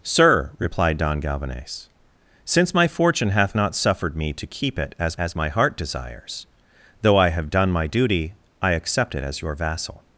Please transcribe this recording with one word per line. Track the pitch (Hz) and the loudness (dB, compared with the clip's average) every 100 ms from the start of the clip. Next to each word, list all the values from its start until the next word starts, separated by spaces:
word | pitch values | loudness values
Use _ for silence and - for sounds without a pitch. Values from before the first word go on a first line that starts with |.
Sir, | - - 165 104 69 - | -2 4 6 6 0 -6
replied | 85 - 85 80 | -4 2 0 2
Don | 78 76 | 0 0
Galvanes, | 73 71 69 64 67 - - _ _ _ _ _ | -2 -4 -6 -8 -12 -16 -16 _ _ _ _ _
since | - 175 180 | 0 2 2
my | 180 170 | 2 0
fortune | - 170 160 107 | 2 2 2 0
hath | 104 98 | 2 2
not | 110 101 | 2 -2
suffered | - 110 95 85 78 | 0 0 0 -2 -2
me | 78 | -4
to | 71 - | -6 -12
keep | - 139 - | -6 -4 -4
it | 69 - | -6 -4
as | 82 - | -4 -2
as | 85 80 | -6 -2
my | 78 | -4
heart | 110 139 - | 0 -2 -2
desires, | 76 65 60 58 - - - _ _ _ _ _ | -8 -8 -10 -14 -16 -16 -16 _ _ _ _ _
though | 107 101 | 4 6
I | 90 | 6
have | 82 78 | 2 0
done | 95 95 | 0 2
my | 85 78 | 2 0
duty, | 113 127 90 80 - _ _ | 0 0 0 -2 -10 _ _
I | 95 | 0
accept | 82 - - 123 | 0 0 -2 -2
it | 71 | -4
as | 69 73 | -6 -6
your | 82 | -8
vassal. | 73 80 80 - 76 _ | -4 -4 -4 -8 -14 _